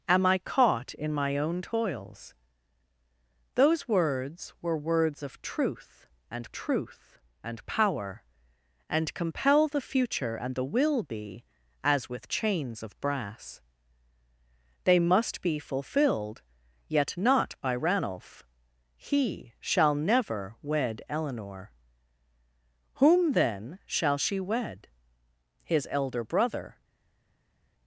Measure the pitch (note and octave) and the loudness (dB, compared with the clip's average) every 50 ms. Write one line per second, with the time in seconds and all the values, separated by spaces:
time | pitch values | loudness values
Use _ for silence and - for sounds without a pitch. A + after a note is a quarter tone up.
0 | _ - F3+ F#3 F#3 F#3 F#3 F#3 _ - - - B3+ G3+ C3+ A#2 A#2+ - - - | _ 2 2 4 4 2 2 0 _ -2 4 4 4 6 4 0 -4 -10 -8 -6
1 | D3+ D#3 D3+ D3 C#3 C#3 C#3 C#3+ D3 D#3+ F3 F3+ F3+ - - A3+ A3+ G3 C#3 G2+ | -4 -2 -2 0 -2 0 0 0 -2 -2 -2 -4 -4 -4 -2 -2 -2 -2 -4 -6
2 | G2 G#2 G2+ - - - - _ _ _ _ _ _ _ _ _ _ _ _ _ | -8 -12 -14 -18 -20 -20 -20 _ _ _ _ _ _ _ _ _ _ _ _ _
3 | _ _ _ _ _ _ _ _ _ _ _ - C4 D#4 E4 D#4 - - A3 F#3 | _ _ _ _ _ _ _ _ _ _ _ 4 4 4 4 0 0 0 2 2
4 | E3 D3+ C3+ C3 B2+ C#3+ E3 - - - - _ - E3+ E3 D3+ D3 D#3+ E3 E3 | 4 2 0 -2 -4 -6 -8 -12 -16 -16 -16 _ -4 -2 -2 -2 0 0 2 2
5 | D#3+ D#3+ D3 - C#3+ C3+ - - - - - - C#4+ F#3 A#2 - - _ - - | 2 2 0 -4 -10 -10 -10 -10 -12 -6 -2 0 0 0 0 -4 -12 _ -20 -20
6 | - _ _ _ _ _ A2+ A#2+ A#2+ - - - - - C#4 F3+ A#2 - - _ | -20 _ _ _ _ _ -8 -8 -8 -8 -12 -10 -2 -2 0 0 -2 -4 -12 _
7 | _ _ _ _ _ _ _ _ - A2+ A#2 A2 - - - - G#3+ G3+ D#3+ A#2 | _ _ _ _ _ _ _ _ -8 -8 -8 -8 -10 -6 0 2 2 2 2 -2
8 | G2+ G2 F#2+ - _ _ _ _ _ _ _ _ _ _ _ _ _ _ E3+ D#3+ | -4 -6 -8 -12 _ _ _ _ _ _ _ _ _ _ _ _ _ _ 0 0
9 | D#3+ - - - F3 E3 - - - C#4 C#4+ D4+ D#4 D4+ - C#4+ - - - C4 | 0 -2 -4 -4 -4 -4 -4 -2 2 4 4 4 4 2 0 -4 -6 0 0 0
10 | B3+ - - - C3+ A#2 A2+ - A2 B2+ B2+ C3 B2+ C#3 E3+ B3 C#4+ D#4 D4+ B3+ | 0 0 -2 -4 -4 -4 -4 -4 -4 -4 -2 -2 -2 0 0 0 2 2 0 -2
11 | E3+ _ A#2 G#2+ G#2 G2+ G2 G#2+ _ _ _ _ _ _ _ _ - C#3+ D3 C#3 | -2 _ -6 -6 -6 -8 -10 -12 _ _ _ _ _ _ _ _ 0 2 2 2
12 | - - B2+ A#2 - _ - - - G#3+ G3+ E3+ C#3+ B2 A2+ - - A2 - _ | 0 -6 -8 -10 -6 _ -6 -2 0 0 0 0 -2 -4 -6 -8 -10 -12 -8 _
13 | - C#3+ C#3+ C3+ A2+ G2+ G#2 - - - - - _ _ _ _ _ _ _ _ | -2 -2 0 0 -2 -4 -8 -12 -16 -18 -18 -20 _ _ _ _ _ _ _ _
14 | _ _ _ _ _ _ _ _ _ _ _ _ _ _ _ _ _ F3+ F3+ F3 | _ _ _ _ _ _ _ _ _ _ _ _ _ _ _ _ _ 4 4 6
15 | E3+ E3+ F3 G#3 A#3 - - - - D#3+ D#3 D3 - - C#3+ C3+ C#3 - - C#4 | 6 4 4 4 2 0 -8 -4 -4 -2 -2 -2 -6 -4 -6 -6 -6 -2 0 2
16 | D4+ C4+ D#3 A2 G#2 G#2+ A2 - _ _ _ _ _ _ _ _ _ _ D#3 D3 | 2 2 2 0 -2 -6 -8 -12 _ _ _ _ _ _ _ _ _ _ 0 0
17 | C#3+ - - F3 F#3+ A#3+ C#4 A#3 - - - _ - C3 B2 B2 C#3 E3+ G3 G3 | 0 0 -2 0 2 2 4 2 2 -2 -8 _ -4 -2 -2 0 0 0 0 0
18 | C3 G#2 F#2 G2 - - - - - _ _ _ _ _ _ _ _ _ _ _ | 0 -2 -4 -8 -12 -18 -20 -20 -20 _ _ _ _ _ _ _ _ _ _ _
19 | - - C#4+ C#4+ C4+ G#3 B2+ F3 - A#2+ _ _ - - - F#3 D#3+ D3+ D3 D3 | -6 -2 0 0 2 0 -2 -6 -10 -16 _ _ -6 -2 2 4 4 4 4 2
20 | D3+ F3 A3+ B3+ A#3 - A2 G#2 G2 G2 A2+ _ - C#3+ D3+ D3+ C3+ A#2 A2 G#2+ | 2 2 2 2 2 0 -4 -6 -6 -8 -12 _ -6 -2 0 0 0 -2 -4 -6
21 | - - C#3 D#3+ D#3+ C#3+ B2+ A2+ G2+ G2+ G2 F#2+ F#2 - _ _ _ _ _ _ | -6 -6 -4 -2 -2 -4 -4 -6 -8 -8 -10 -10 -12 -14 _ _ _ _ _ _
22 | _ _ _ _ _ _ _ _ _ _ _ _ _ _ _ _ _ _ _ - | _ _ _ _ _ _ _ _ _ _ _ _ _ _ _ _ _ _ _ 4
23 | C4 D4+ F4 F4+ F4+ D#4+ A3+ F#3 D3 A#2+ G#2 G2 G#2 B2 F3 G3+ _ - - - | 6 6 6 6 4 2 2 2 2 2 0 -4 -8 -10 -12 -14 _ -8 -4 0
24 | F3+ D3 C#3+ C#3 - - G3+ F#3+ F#3 F3+ G#3+ B3 A3+ C#3 F#2 F#2+ - _ _ _ | 2 2 0 0 -2 -2 -2 -4 -2 -2 -2 -2 -2 -6 -8 -12 -16 _ _ _
25 | _ _ _ _ _ _ _ _ _ _ _ _ _ - E3+ D3+ C3 - - C#3+ | _ _ _ _ _ _ _ _ _ _ _ _ _ 0 0 0 0 0 -2 -2
26 | C3+ C3 A#2+ A#2+ A#2 _ - F#3 A3+ A#3+ - G2 F#2 - - _ _ _ _ _ | -2 -2 -2 -4 -4 _ 0 0 2 2 -2 -6 -8 -8 -16 _ _ _ _ _
27 | _ _ _ _ _ _ _ _ _ _ _ _ _ _ _ _ _ | _ _ _ _ _ _ _ _ _ _ _ _ _ _ _ _ _